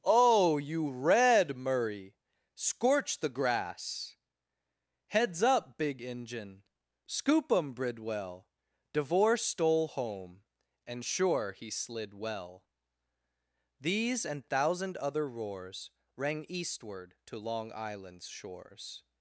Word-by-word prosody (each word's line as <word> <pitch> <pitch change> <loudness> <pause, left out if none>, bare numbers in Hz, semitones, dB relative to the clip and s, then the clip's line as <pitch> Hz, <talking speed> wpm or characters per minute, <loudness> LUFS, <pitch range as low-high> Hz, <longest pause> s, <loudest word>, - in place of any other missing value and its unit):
"Oh, 220 -9 +7
you 150 +1 -3
Red 165 - +6
Murray! 115 -7 -3 0.4
Scorch 270 +4 +2
the 155 - -1
grass!" 125 -2 -2 0.9
"Heads 210 -4 +1
up, 245 - +3
Big 145 -5 -2
Injun!" 120 -5 -10 0.4
"Scoop 300 +1 +2
'em, 145 -7 +2
Bridwell!" 110 -7 -6 0.4
"Devore 180 - +4
stole 160 -6 +2
home! 100 -9 -7 0.4
And 120 0 -9
sure 175 - +1
he 110 +3 -13
slid 110 -4 -5
well!" 100 -3 -9 1.1
These 220 - 0
and 145 -6 -7
thousand 180 +7 0
other 145 +1 -2
roars 100 -6 -9 0.2
Rang 150 +3 -3
Eastward 105 - -7
to - - -10
Long 115 0 -6
Island's 100 -5 -10
shores. 90 -1 -12
130 Hz, 105 wpm, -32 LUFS, 110-170 Hz, 1.1 s, Oh